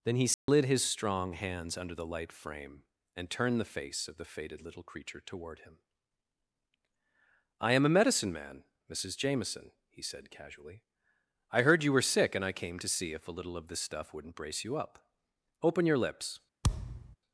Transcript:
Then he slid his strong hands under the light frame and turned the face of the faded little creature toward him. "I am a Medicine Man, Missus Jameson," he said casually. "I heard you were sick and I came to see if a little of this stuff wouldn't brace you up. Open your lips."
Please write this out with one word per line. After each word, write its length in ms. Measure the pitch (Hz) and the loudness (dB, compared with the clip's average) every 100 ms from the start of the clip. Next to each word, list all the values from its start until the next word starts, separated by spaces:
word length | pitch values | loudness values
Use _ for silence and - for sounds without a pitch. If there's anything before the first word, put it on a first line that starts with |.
Then 120 | - | 0
he 120 | 123 120 | 2 2
slid 380 | - - 147 | 2 6 6
his 200 | 131 131 | 6 2
strong 480 | - - 107 95 92 | 2 0 0 0 0
hands 440 | 85 98 90 82 90 | -4 -4 -4 -6 -8
under 180 | 90 | -8
the 100 | 85 | -8
light 260 | 85 85 82 | -6 -6 -8
frame 520 | - 80 73 71 71 _ _ _ | -10 -12 -10 -12 -18 _ _ _
and 140 | - 90 | -12 -10
turned 300 | - 123 120 | -2 0 2
the 60 | |
face 420 | 101 - 69 - - | -2 -6 -8 -8 -8
of 100 | 76 | -10
the 80 | |
faded 360 | 80 - 78 76 | -12 -10 -10 -10
little 220 | 82 82 | -12 -14
creature 380 | - 76 71 - | -14 -14 -14 -16
toward 380 | - 95 82 76 | -12 -12 -12 -14
him. 200 | - 80 _ _ _ _ _ _ _ _ _ _ _ _ _ _ _ _ _ _ | -20 -20 _ _ _ _ _ _ _ _ _ _ _ _ _ _ _ _ _ _
"I 140 | 110 | 4
am 120 | 131 | 6
a 100 | 147 | 8
Medicine 380 | 175 240 - 104 | 8 6 4 0
Man, 320 | 80 71 67 _ _ _ | -4 -10 -16 _ _ _
Missus 280 | 82 95 | -8 -6
Jameson," 580 | - 135 135 101 - 65 _ _ | -2 0 0 -2 -8 -14 _ _
he 120 | - | -12
said 300 | - 69 69 | -12 -12 -16
casually. 520 | - 73 73 73 98 _ _ _ _ _ _ _ | -18 -16 -16 -16 -18 _ _ _ _ _ _ _
"I 100 | 117 | 4
heard 220 | 131 170 | 6 6
you 100 | 147 | 6
were 80 | 135 | 4
sick 320 | - 220 139 | 4 4 2
and 100 | 98 | 2
I 80 | 95 | -2
came 280 | 92 90 90 | -4 -8 -6
to 80 | 104 | -4
see 260 | - 85 | -2 -2
if 140 | 78 - | -6 -8
a 40 | |
little 260 | 82 87 87 | -8 -8 -8
of 100 | 80 | -8
this 140 | 85 | -8
stuff 320 | - 78 78 | -6 -8 -8
wouldn't 220 | 78 73 | -10 -12
brace 280 | 85 76 78 | -10 -8 -6
you 120 | 104 | -6
up. 360 | 147 - - _ _ _ _ _ _ | -6 -6 -12 _ _ _ _ _ _
Open 240 | 165 165 | 2 4
your 140 | 170 143 | 4 4
lips." 420 | 90 - - - _ _ - - - - - - _ | 2 -2 -10 -10 _ _ 0 0 -8 -12 -14 -20 _